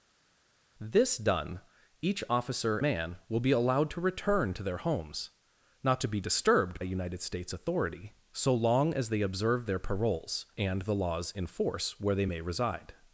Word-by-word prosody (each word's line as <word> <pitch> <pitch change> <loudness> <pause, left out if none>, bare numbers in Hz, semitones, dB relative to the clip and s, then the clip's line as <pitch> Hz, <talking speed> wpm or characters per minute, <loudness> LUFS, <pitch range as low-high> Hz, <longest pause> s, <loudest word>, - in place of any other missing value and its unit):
This 245 - +4
done, - - -1 0.4
each 195 +4 0
officer 120 -3 +1
man 90 - 0
will 115 0 0
be 130 +3 +2
allowed 135 +4 +3
to 175 - -6
return 185 - +1
to 100 - -9
their 90 -2 -3
homes, 75 -3 -3 0.5
not 130 -1 +3
to 130 - 0
be 105 -2 -2
disturbed 90 -2 +4
United 90 -1 -5
States 90 0 -4
authority 110 - -3 0.2
so 135 -2 +3
long 125 +7 +3
as 130 -5 -1
they 110 -1 0
observe 110 +5 +1
their 95 -3 -1
paroles 100 -1 -2
and 95 -1 -1
the 105 0 0
laws 85 -3 -1
in 95 -3 -5
force - - -2
where 100 -1 +1
they 100 0 +1
may 90 -4 -3
reside. 85 0 -3
105 Hz, 165 wpm, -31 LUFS, 90-130 Hz, 0.5 s, This